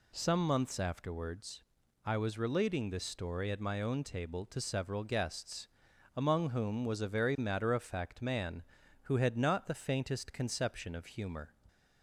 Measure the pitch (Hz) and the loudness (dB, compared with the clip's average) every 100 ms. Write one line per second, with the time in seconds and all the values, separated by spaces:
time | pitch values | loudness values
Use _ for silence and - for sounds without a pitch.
0 | _ - - 175 165 131 127 - 92 85 | _ -2 2 4 6 4 2 0 0 -2
1 | 92 82 82 92 - - _ _ _ _ | -6 -4 -4 -6 -10 -14 _ _ _ _
2 | 107 110 110 107 117 156 214 170 107 90 | -2 2 2 0 0 2 2 0 0 -2
3 | - - 87 87 101 101 101 101 107 131 | -4 -4 -2 0 0 0 0 0 0 -2
4 | 139 95 82 87 101 131 - 98 87 101 | -2 -4 -4 -4 -4 -6 -2 -2 0 -2
5 | 107 117 87 - - - - _ _ - | 0 0 0 -4 -10 -12 -14 _ _ -20
6 | - - 143 156 165 120 104 110 120 110 | -10 0 2 4 2 0 0 0 0 0
7 | 104 107 120 135 110 98 110 120 - 90 | 0 2 2 2 2 2 2 2 0 -4
8 | 87 - 123 127 90 87 - - - - | -4 -4 -2 0 -2 -6 -12 -20 -20 -20
9 | - 135 123 117 139 190 - 151 - 135 | 0 4 4 4 2 2 -2 -4 0 0
10 | 131 131 - - 123 - 120 - 90 85 | 0 -4 -4 -4 -2 0 -2 -2 -6 -6
11 | - - 98 80 73 _ - _ _ _ | -8 -6 -4 -6 -8 _ -20 _ _ _